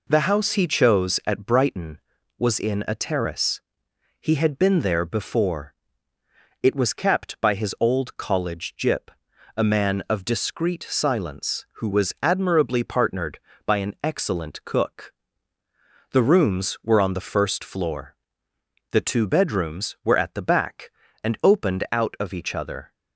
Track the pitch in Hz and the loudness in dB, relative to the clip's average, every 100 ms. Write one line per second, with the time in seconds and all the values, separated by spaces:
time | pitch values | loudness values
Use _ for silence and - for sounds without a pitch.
0 | _ 151 143 208 208 - 170 - 123 101 | _ 2 2 0 0 0 0 4 6 6
1 | 92 - - 104 107 123 139 92 80 73 | 2 -2 -2 -4 2 2 2 -2 -10 -12
2 | _ _ _ _ 120 110 107 104 - 110 | _ _ _ _ -2 0 -2 -2 -4 -6
3 | - 147 113 - - - _ _ _ _ | -4 -2 -2 -2 -4 -6 _ _ _ _
4 | _ _ - 151 156 139 190 185 104 85 | _ _ -2 2 0 2 2 4 2 0
5 | 85 107 - 117 98 80 73 _ _ _ | 0 -4 -2 0 0 -2 -8 _ _ _
6 | _ _ _ _ _ _ 127 139 123 - | _ _ _ _ _ _ 0 2 -2 0
7 | 196 170 - - 107 101 104 - 117 131 | 0 0 -4 -2 -2 0 -4 0 0 0
8 | 127 - - 95 90 85 - - 123 85 | -4 -10 -2 0 0 -6 -10 -2 0 0
9 | - _ _ _ - - 107 107 101 98 | -4 _ _ _ -12 0 2 2 2 -2
10 | - 107 95 120 - - 170 175 - - | -2 -4 -2 -4 -4 -4 -4 -4 -8 -2
11 | 143 120 82 69 - - - - 110 101 | 0 0 -4 -6 -8 -8 -10 -8 0 2
12 | 95 - 143 185 185 165 127 123 117 127 | 0 0 0 0 2 2 2 -2 -2 0
13 | 117 92 80 - _ - - 104 98 - | 0 -2 -6 -10 _ -10 -2 -2 -2 -4
14 | 156 151 - 90 78 - - 127 - - | -6 -4 -4 -4 -4 -10 -4 -2 -2 -4
15 | - _ _ _ _ _ _ _ _ _ | -20 _ _ _ _ _ _ _ _ _
16 | _ 135 117 180 127 92 92 - - 107 | _ 2 4 4 4 0 -4 -8 2 4
17 | 95 92 - 104 101 - - 98 87 73 | 4 0 0 0 0 -2 -8 -4 -4 -4
18 | 65 _ _ _ _ _ _ _ _ 113 | -10 _ _ _ _ _ _ _ _ 0
19 | - 120 104 156 185 104 80 82 - - | 2 0 2 2 2 0 -2 -4 -10 -6
20 | 110 113 87 - 92 170 82 - - _ | 0 2 0 -6 0 0 -2 -10 -20 _
21 | _ _ 113 113 190 208 98 92 - 117 | _ _ -6 2 4 4 2 -2 -2 -2
22 | 113 - 101 90 - 85 76 69 - _ | -2 -4 -6 -6 -6 -8 -8 -10 -12 _
23 | _ | _